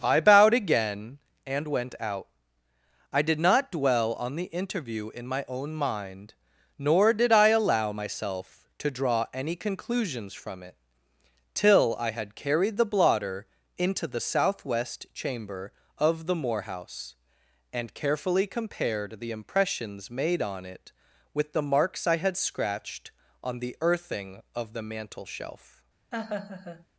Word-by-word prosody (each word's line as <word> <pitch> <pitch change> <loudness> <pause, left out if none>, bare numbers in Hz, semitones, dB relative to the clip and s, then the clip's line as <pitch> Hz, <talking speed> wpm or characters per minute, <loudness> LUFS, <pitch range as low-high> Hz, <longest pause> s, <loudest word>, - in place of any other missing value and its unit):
I - - +5
bowed 210 +5 +10
again 115 - 0 0.3
and 140 +3 -3
went 125 -4 -2
out. 100 -3 -5 0.9
I 140 - +5
did 155 +1 +1
not 200 - +5
dwell 125 - +2
on 125 +4 -5
the 175 +2 -4
interview 160 - -5
in 120 +2 -11
my 135 +2 -3
own 135 +4 -6
mind 105 -8 -4 0.4
nor 175 +10 +5
did 235 +2 +2
I 215 -1 +9
allow 200 - +3
myself 105 -2 -7
to 150 - -1
draw 120 -4 0
any 135 +6 -3
conclusions 190 - -3
from 95 -1 -10
it, 90 0 -16 0.7
till 205 - +6
I 115 -1 -1
had 110 -2 -7
carried 175 - 0
the 235 - +5
blotter 105 - +2 0.3
into 180 -2 -1
the 120 - -4
southwest 125 -11 -1
chamber 100 -6 -6 0.2
of 160 +2 +2
the 180 0 +1
Moore 120 -9 -2
house 90 -8 -9 0.5
and 120 -2 -5
carefully 180 +7 0
compared 110 - -4
the 115 -1 -5
impressions 110 - -2
made 160 +8 0
on 95 -2 -4
it 95 0 -15 0.4
with 150 0 -1
the 155 - +1
marks 145 +6 +1
I 165 -1 +4
had 185 +2 -1
scratched 105 - -3 0.3
on 125 -1 -5
the 125 0 -6
earthing 165 - -1 0.2
of 115 -2 -5
the 115 - -6
mantel 110 -1 -9
shelf. - - -12
130 Hz, 140 wpm, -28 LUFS, 110-175 Hz, 0.9 s, bowed